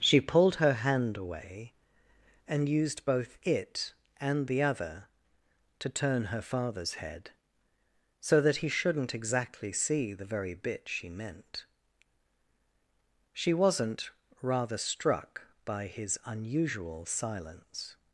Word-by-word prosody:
She 145 - +10
pulled 170 +7 +6
her 150 -3 +6
hand 125 -3 +1
away, 95 +4 -10 0.7
and 145 -1 +1
used 150 0 +1
both 125 -3 0
it - - -1 0.2
and 140 0 -1
the 130 +1 +1
other 100 - -1 0.7
to 135 - -3
turn 130 -3 +1
her 115 +1 -4
father's 120 -10 -3
head, - - -10 0.9
so 155 - +7
that 150 -1 +5
he 155 0 -2
shouldn't 145 -4 +1
exactly 115 -2 -2
see 135 -2 +1
the 100 0 -11
very 100 -3 -4
bit 90 - -6
she 90 - -4
meant. 105 +4 -10 1.7
She 170 - +2
wasn't 165 - +2 0.3
rather 125 -3 0
struck - - -1 0.2
by 100 -1 -4
his 100 +1 -2
unusual 110 - -3
silence. 90 -5 -5
120 Hz, 120 wpm, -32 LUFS, 100-145 Hz, 1.7 s, She